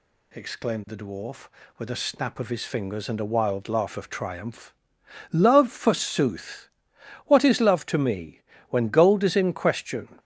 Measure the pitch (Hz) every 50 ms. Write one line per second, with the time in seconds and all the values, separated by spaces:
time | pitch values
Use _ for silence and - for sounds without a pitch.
0 | _ _ _ _ _ _ - 120 98 - - - - 120 113 110 101 - 110 104
1 | 107 98 101 98 104 120 139 - - - _ _ - _ _ _ 117 107 123 -
2 | - - - - 139 117 - - 120 104 120 110 - - - 113 98 95 101 107
3 | 101 - 113 104 107 104 113 117 110 104 98 98 95 - 110 113 101 - - 98
4 | 95 - - - 110 95 90 87 98 117 117 - - - _ _ _ _ _ _
5 | _ _ - - - _ - 160 180 226 262 285 277 233 - - - 240 180 -
6 | - - - - 147 120 87 - - - - - - _ _ _ _ _ _ _
7 | - - - - _ _ 294 269 - 277 233 - 233 208 185 160 - - - 151
8 | 139 127 104 90 82 78 - _ _ _ _ - _ _ - 123 117 110 110 156
9 | 170 190 208 196 202 185 - 202 185 180 175 - - 175 - - - - - 113
10 | 85 - - _ _